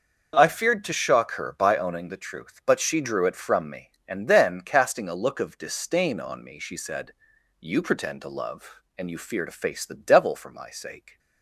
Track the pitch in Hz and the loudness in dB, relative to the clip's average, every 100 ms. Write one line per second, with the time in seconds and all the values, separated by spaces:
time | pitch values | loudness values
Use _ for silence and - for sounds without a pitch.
0 | _ _ _ 131 160 - 226 214 202 - | _ _ _ 6 6 6 0 0 -4 -4
1 | - 127 113 - 65 - 98 107 90 85 | 4 4 2 -6 -8 2 4 4 0 -6
2 | 87 92 - 78 - _ - 127 - 160 | -8 -12 -12 -14 -14 _ 2 2 2 -2
3 | 127 107 90 - - 101 78 65 _ _ | 0 2 0 0 0 0 0 -14 _ _
4 | - 95 117 202 104 90 - 143 127 - | -10 -8 4 6 6 0 2 2 2 -2
5 | 95 87 123 - 85 - 80 - - 170 | -6 -2 -4 -2 -6 -6 -10 -8 -2 0
6 | 180 98 65 64 62 80 - 85 - 71 | 0 -2 -8 -10 -14 -16 -12 -10 -8 -8
7 | 69 _ _ _ _ _ 80 120 175 - | -10 _ _ _ _ _ -4 -4 0 -4
8 | 80 69 69 67 58 - - - _ - | -4 -8 -10 -8 -8 -10 -16 -20 _ -10
9 | 90 82 - 107 80 - 82 - - 73 | -8 -8 -6 -4 -4 -4 -6 -6 -12 -12
10 | - 131 107 73 67 - 60 - 65 - | 6 6 6 -6 -12 -16 -16 -14 -14 -16
11 | _ _ _ _ | _ _ _ _